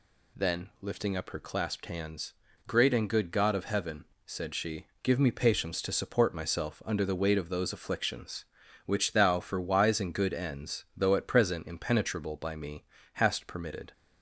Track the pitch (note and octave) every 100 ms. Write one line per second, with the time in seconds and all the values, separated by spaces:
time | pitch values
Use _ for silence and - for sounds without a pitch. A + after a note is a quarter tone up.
0 | _ _ _ - F#2+ F2 F#2+ _ G2+ -
1 | G2+ F#2 - - - G2 E2+ - - E2+
2 | D#2+ D#2+ - _ _ _ - A2+ B2 A#2+
3 | G#2+ A2+ F2+ G2+ G#2 G2 - G#2+ E2 D2+
4 | - _ - - D#2+ - E2 D#2 - _
5 | - B2+ C3+ - A#2+ G#2+ E2+ - - -
6 | - - A#2 E2 D#2 - D#2 - - G#2
7 | F#2+ F#2 G2 G2+ E2+ F2+ F#2 - - F2+
8 | - C2 - - - _ - - - G2+
9 | - G#2+ G2 F2+ - F#2 F2+ F#2+ G#2+ G#2+
10 | F#2 E2+ G2 E2 F2 C#2+ D2 - - -
11 | F#2+ G2 - B2 G2 E2+ - E2+ - A#2
12 | - F2 D#2 D#2 D#2+ D#2+ D2 D2 _ -
13 | - - A2 - - F2 E2 - - _
14 | _ _